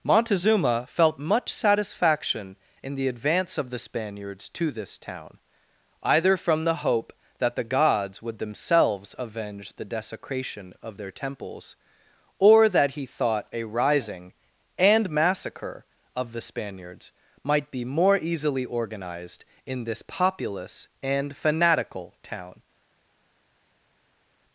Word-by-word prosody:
Montezuma 200 - +3
felt 160 -3 +2
much 160 - +1
satisfaction 160 - +2 0.2
in 135 +1 -7
the 135 0 -1
advance 155 +9 0
of 130 - -4
the 125 - -5
Spaniards 100 -4 -2
to 165 -3 -2
this 110 -5 -5
town, - - -12 0.6
either 190 +4 +4
from 160 -2 0
the 165 0 +1
hope 115 -1 -1 0.2
that - - -1
the - - -2
gods 100 -1 +1
would 115 -1 -8
themselves 105 - +2
avenge 105 -4 -8
the - - -9
desecration 110 -2 -5
of 110 -3 -11
their 95 -2 -9
temples, 135 +5 -8 0.6
or 220 +2 +8
that 140 -7 +3
he 140 -1 -7
thought 110 -3 -2
a 115 -1 -5
rising, 110 -6 0 0.5
and 205 +1 +5
massacre 160 +5 0 0.3
of 125 -2 -4
the 115 -1 -6
Spaniards 95 -4 -4 0.3
might 145 +1 0
be 125 -3 -6
more 175 +10 +3
easily 155 -6 -1
organized 100 -8 -6 0.2
in 130 -2 -5
this 115 -1 -1
populous 180 - -2 0.2
and 140 +1 -2
fanatical 160 +3 +1
town. 90 0 -11
130 Hz, 120 wpm, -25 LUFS, 105-165 Hz, 0.6 s, or